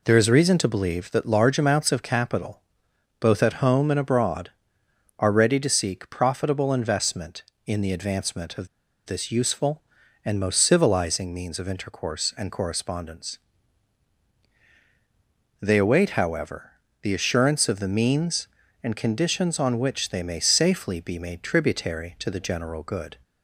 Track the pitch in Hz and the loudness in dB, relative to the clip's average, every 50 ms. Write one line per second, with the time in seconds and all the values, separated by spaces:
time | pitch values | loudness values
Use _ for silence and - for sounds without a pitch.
0 | _ - 113 117 107 110 120 143 170 180 190 165 - 120 110 101 98 90 82 87 | _ 6 6 6 6 6 6 6 6 6 4 2 2 0 0 0 0 0 -2 -4
1 | 90 - - 110 - 113 110 107 110 131 135 - 151 143 143 151 147 - 143 120 | -6 -2 -2 -2 0 2 4 4 4 4 4 2 2 2 2 2 0 -2 -2 -2
2 | - - 127 120 120 - - 95 87 - - _ _ _ _ _ _ _ _ _ | -2 -2 -2 -2 0 -2 -4 -4 -4 -8 -14 _ _ _ _ _ _ _ _ _
3 | _ _ _ _ - 113 107 - 120 113 - - 135 131 127 135 147 151 143 147 | _ _ _ _ 2 2 4 4 4 2 2 2 2 2 4 4 2 2 0 -2
4 | 135 - 135 123 117 92 80 82 90 - _ _ _ _ _ _ _ _ _ _ | 0 0 2 2 2 0 -2 -6 -10 -14 _ _ _ _ _ _ _ _ _ _
5 | _ _ _ - 107 107 101 110 113 117 139 135 135 139 - - - 98 90 - | _ _ _ 2 2 4 6 6 6 4 4 0 0 0 -2 -2 -2 -4 -6 -8
6 | - _ - - 123 127 131 - - 147 143 143 139 135 135 127 117 117 104 92 | -14 _ -2 0 0 0 2 0 -2 -2 0 0 0 0 0 0 0 0 0 0
7 | - - - 92 80 80 - - - _ _ _ _ - 107 104 101 95 92 87 | 0 -4 -6 -6 -12 -12 -14 -18 -20 _ _ _ _ -4 -2 -2 0 -2 -2 -2
8 | 98 101 98 98 95 - - 95 85 82 - - 95 - _ _ _ _ _ _ | -2 -4 -4 -2 -4 -6 -8 -8 -10 -8 -10 -12 -12 -12 _ _ _ _ _ _
9 | _ - 120 - - - 113 117 123 - - - 147 143 151 _ _ _ _ _ | _ -10 -8 -8 -6 -2 -2 0 0 0 -2 -2 -2 -2 -2 _ _ _ _ _
10 | _ _ _ _ _ 120 104 98 98 92 - - - - 180 175 170 120 95 92 | _ _ _ _ _ -4 -2 -2 -2 -2 0 0 4 4 4 4 6 4 4 2
11 | 87 82 - - 98 90 87 90 90 87 80 - 90 92 95 90 - - - - | 0 -2 -4 -6 -6 -8 -8 -8 -10 -10 -10 -8 -6 -6 -8 -8 -10 -14 -12 -10
12 | - 82 78 - - - - - 104 90 - - 98 85 82 - - - 90 87 | -8 -8 -6 -4 -6 -6 -6 -6 -10 -8 -6 -4 -6 -4 -4 -6 -6 -6 -8 -8
13 | 85 80 82 80 - - - _ _ _ _ _ _ _ _ _ _ _ _ _ | -8 -12 -14 -14 -14 -14 -14 _ _ _ _ _ _ _ _ _ _ _ _ _
14 | _ _ _ _ _ _ _ _ _ _ _ _ _ _ _ _ _ _ _ _ | _ _ _ _ _ _ _ _ _ _ _ _ _ _ _ _ _ _ _ _
15 | _ _ _ _ _ _ _ _ _ _ _ _ - 101 107 104 98 104 127 175 | _ _ _ _ _ _ _ _ _ _ _ _ 2 4 4 4 6 6 4 4
16 | 202 - - - 92 85 82 78 78 - - - - - _ _ _ _ _ _ | 4 2 2 0 0 0 -2 -6 -8 -10 -12 -16 -18 -20 _ _ _ _ _ _
17 | - 104 98 90 - - - 123 127 143 151 147 - - 104 98 104 92 98 110 | -4 -4 -2 -2 -2 0 2 4 4 4 2 2 0 -2 0 -2 -2 -2 0 0
18 | 113 123 135 147 165 170 - - - _ _ _ _ _ _ _ - 123 113 - | 2 2 2 0 0 -2 -4 -6 -8 _ _ _ _ _ _ _ -6 -6 -6 -2
19 | - 117 107 113 165 165 - - 185 175 160 - 143 127 120 117 131 135 - - | -2 -2 0 0 0 -2 0 -2 -2 -2 0 0 0 0 0 0 -2 -2 -2 -4
20 | - - - 92 87 87 85 82 - - - - 160 180 185 - - - 92 85 | -6 -6 -6 -6 -6 -6 -6 -2 0 2 4 4 4 2 2 0 -2 -6 -6 -6
21 | 85 - 87 85 85 87 87 82 - - - 170 151 120 - - - 92 82 80 | -6 -6 -8 -6 -6 -8 -10 -10 -6 0 0 2 2 2 -2 -2 -4 -6 -6 -6
22 | 82 85 - - - 113 95 92 - - 92 82 82 82 82 78 78 - 104 90 | -8 -12 -12 -8 -6 -6 -6 -4 -4 -4 -4 -4 -6 -8 -8 -10 -8 -6 -8 -8
23 | 80 80 - _ _ _ _ _ | -8 -10 -16 _ _ _ _ _